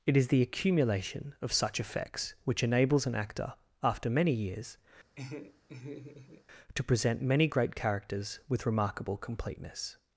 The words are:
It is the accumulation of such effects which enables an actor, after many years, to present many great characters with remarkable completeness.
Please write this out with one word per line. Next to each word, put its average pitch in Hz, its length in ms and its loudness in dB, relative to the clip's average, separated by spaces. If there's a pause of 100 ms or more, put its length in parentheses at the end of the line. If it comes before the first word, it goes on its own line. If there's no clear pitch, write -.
It 139 100 4
is 127 120 4
the 131 120 6
accumulation 131 1000 0
of - 100 -2
such - 260 0
effects - 540 -6 (100)
which 123 200 0
enables 131 420 4
an 120 80 -2
actor, 110 400 -4 (300)
after 120 260 0
many 151 220 2
years, 107 460 -4 (2000)
to 131 100 -2
present 117 380 2
many 135 260 4
great 123 260 0
characters 101 680 -4 (100)
with 123 160 0
remarkable 107 500 0
completeness. - 800 -10 (200)